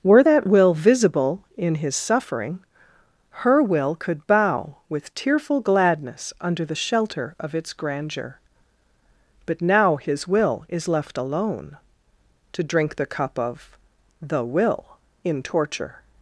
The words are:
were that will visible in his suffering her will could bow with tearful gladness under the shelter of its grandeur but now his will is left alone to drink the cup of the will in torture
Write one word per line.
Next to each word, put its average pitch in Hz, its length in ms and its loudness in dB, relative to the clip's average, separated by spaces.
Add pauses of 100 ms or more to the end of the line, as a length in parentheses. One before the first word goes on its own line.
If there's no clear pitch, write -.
were 214 200 8
that 302 260 4
will 185 260 6
visible 170 680 2 (140)
in 170 180 0
his 147 200 -4
suffering 175 640 -4 (720)
her 269 320 2
will 165 340 0
could 156 320 -6
bow 190 500 2 (100)
with 147 260 -8
tearful 285 460 -2
gladness 175 800 0
under 170 260 -4
the 156 100 -6
shelter 160 680 -4
of 156 160 -8
its 160 180 -8
grandeur 143 640 -8 (1040)
but 165 160 -6
now 185 340 4
his 147 320 -6
will 175 400 0
is 170 200 -6
left 156 300 -2
alone 139 600 -6 (760)
to 175 120 -4
drink 151 320 -2
the 143 100 -4
cup - 340 -6
of 120 300 -6 (520)
the 143 220 -4
will 165 540 -2 (260)
in 151 180 -2
torture - 600 -6 (180)